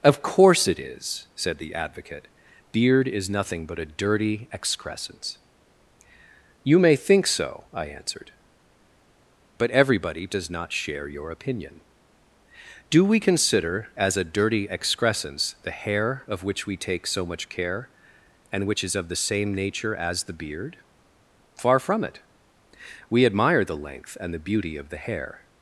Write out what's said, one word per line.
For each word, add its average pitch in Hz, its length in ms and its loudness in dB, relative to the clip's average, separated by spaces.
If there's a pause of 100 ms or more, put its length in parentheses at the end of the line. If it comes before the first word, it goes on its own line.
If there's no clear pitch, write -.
"Of 143 180 6
course 185 460 6
it 87 120 0
is," - 560 -12
said 80 240 -4
the 80 160 -10
advocate. 76 520 -8 (440)
"Beard 127 360 4
is 98 220 -4
nothing 95 380 -4
but 82 120 -8
a 80 60 -6
dirty 104 640 -2
excrescence." - 880 -8 (1300)
"You 151 160 8
may 170 160 8
think 196 320 4
so," - 440 -4
I 80 140 -6
answered, - 480 -12 (1200)
"but 120 140 2
everybody 98 540 4
does 90 240 -4
not 85 220 -6
share 73 360 -6
your 73 220 -10
opinion. 82 520 -8 (1080)
Do 165 140 6
we 208 160 4
consider 104 760 0
as 95 200 2
a 95 80 0
dirty 104 440 0
excrescence - 920 -2
the - 100 -8
hair 107 540 -4
of 95 160 -6
which 98 240 -4
we 98 100 -4
take 90 300 -6
so 95 180 -4
much 85 240 -8
care, 92 420 -6 (600)
and 98 160 -2
which 101 180 -2
is 90 100 -4
of 87 140 -4
the 87 80 -4
same 104 380 -2
nature 101 400 -4
as 85 300 -4
the 90 80 -12
beard? 82 440 -12 (800)
Far 127 240 4
from 214 260 -2
it; - 160 -12 (880)
we 123 160 6
admire 113 400 4
the 80 120 -4
length 71 440 -12
and 87 140 -6
the 78 100 -8
beauty 90 320 -2
of 71 140 -12
the 76 80 -10
hair." - 480 -8 (160)